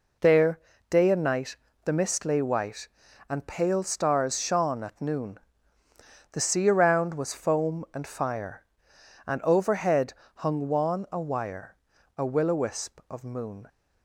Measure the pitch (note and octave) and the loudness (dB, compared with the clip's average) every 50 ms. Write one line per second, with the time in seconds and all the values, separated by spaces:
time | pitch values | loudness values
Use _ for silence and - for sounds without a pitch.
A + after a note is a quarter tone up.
0 | _ _ _ _ - E3 D#3+ D#3+ D#3 D#3+ E3 - _ _ _ _ _ _ - E3+ | _ _ _ _ 6 6 8 8 6 4 0 -4 _ _ _ _ _ _ 4 4
1 | F3+ F#3+ G3 F3+ D#3+ C#3 C3 B2+ C3 - - _ _ _ _ _ _ D#3 D3+ D#3+ | 6 6 4 2 2 0 0 -2 -4 -8 -14 _ _ _ _ _ _ -2 0 0
2 | F#3 F#3 - - - D3+ D3 D3 C#3 B2+ B2 A2+ G#2 G#2 A2 - - _ _ _ | 0 -2 -2 -4 -2 0 0 0 2 0 0 -2 -2 -4 -8 -14 -18 _ _ _
3 | _ _ - - - _ C#3 C#3+ - - - - E3+ F3+ F#3+ F#3+ F#3+ - - - | _ _ -20 -20 -10 _ -8 -8 -8 -10 -4 -2 0 0 0 -2 -2 -4 -4 -2
4 | E3+ D3+ D3 C#3 C3+ C3 - - - - F#3 F3 E3+ D3+ C3 A#2 A2 G#2 _ _ | 2 2 2 2 2 0 -2 -4 -4 0 0 0 0 0 -2 -4 -8 -10 _ _
5 | C#3+ D3 D3+ C#3+ A#2+ G2+ F#2+ - _ _ _ _ _ _ _ _ _ _ _ - | -6 -4 -4 -4 -6 -8 -12 -16 _ _ _ _ _ _ _ _ _ _ _ -20
6 | - - - - _ _ - D3+ - - - F3+ F#3+ G3+ G3+ F#3+ F3 E3+ E3+ E3+ | -20 -20 -20 -20 _ _ -8 -6 -4 -2 -2 2 2 4 6 6 6 6 6 4
7 | E3+ E3+ E3 D3 C3+ - - - - D#3+ D#3 D#3 D#3+ D#3+ D#3+ E3 - _ - C#3 | 0 -2 -4 -6 -6 -8 -8 -4 0 0 2 2 0 -2 -4 -6 -10 _ -10 -10
8 | C#3+ - - - C#3+ B2+ A#2+ A2+ G#2 F#2+ G2+ - _ _ _ _ _ _ _ _ | -10 -10 -6 -4 -4 -4 -4 -6 -8 -10 -12 -16 _ _ _ _ _ _ _ _
9 | - - - - - - C#3 C3 - E3 E3+ F#3+ F#3+ - G#3+ F3 E3 F#3 D#3+ C#3+ | -20 -20 -20 -16 -8 -6 -6 -2 2 2 2 4 4 0 -2 0 2 2 2 2
10 | C3 - - _ - _ _ - - D#3 D3+ D3+ C#3+ C#3 D3 D3 D3+ D#3+ F3 F#3+ | 2 0 -6 _ -20 _ _ -4 -4 -2 -2 -2 -2 0 0 0 0 0 -2 -4
11 | G3 - - F3+ E3 D3 C3+ B2 A#2 G#2 F#2 F#2+ - - _ _ _ _ _ _ | -6 -8 -8 -8 -4 -4 -4 -4 -4 -6 -8 -10 -14 -16 _ _ _ _ _ _
12 | _ _ _ - C#3 C3 C3 D3+ D#3 E3 E3+ D#3 C3 G#2+ - - - - _ - | _ _ _ -6 -6 0 0 0 2 2 0 0 -2 -4 -4 -8 -12 -12 _ -20
13 | _ _ - B2 B2+ B2 A#2+ B2 A#2 A2 G2+ G2 G#2 - _ _ _ _ _ _ | _ _ -14 -14 -12 -10 -8 -8 -8 -8 -10 -14 -18 -20 _ _ _ _ _ _